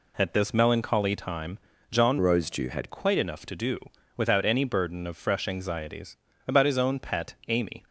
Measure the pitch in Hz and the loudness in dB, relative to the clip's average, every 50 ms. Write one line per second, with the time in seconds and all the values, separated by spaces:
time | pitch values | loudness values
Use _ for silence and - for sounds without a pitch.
0 | _ _ _ - 98 92 - 104 104 - - 110 117 120 120 117 110 - - 107 | _ _ _ -2 -2 2 2 2 2 2 4 4 4 6 4 2 2 0 0 2
1 | 101 98 101 - - - 85 80 78 80 98 - _ _ _ _ _ _ - 117 | 2 2 0 -2 -4 -6 -6 -6 -6 -6 -8 -10 _ _ _ _ _ _ 2 4
2 | 117 120 117 107 92 90 87 87 78 - - - 65 62 - 69 - - - - | 4 4 4 4 4 4 4 4 2 -2 -4 -4 -4 -4 -4 -6 -6 -6 -12 -4
3 | - 196 202 160 104 90 76 - - - 92 87 110 131 120 - - - _ _ | -2 0 0 2 0 -2 -6 -10 -10 -12 -8 -6 -4 -4 -4 -6 -8 -16 _ _
4 | _ _ _ - 113 110 104 98 98 107 117 127 139 123 - 95 90 82 87 87 | _ _ _ -2 2 2 2 4 4 2 2 2 0 0 0 0 0 0 -4 -6
5 | 87 87 85 - - 107 101 95 - - 95 92 92 92 85 82 78 78 80 82 | -6 -6 -8 -4 -2 -2 -2 0 -2 -4 -4 -4 -4 -4 -4 -4 -6 -8 -10 -12
6 | 85 - - _ _ _ _ _ _ - 135 139 135 147 135 127 127 131 135 131 | -14 -14 -18 _ _ _ _ _ _ 2 2 4 4 4 2 2 0 0 -2 -4
7 | - - 98 85 85 - - _ - - 113 120 113 - - - _ _ | -4 -4 -4 -4 -4 -6 -12 _ -6 -4 -2 -2 -2 -4 -10 -16 _ _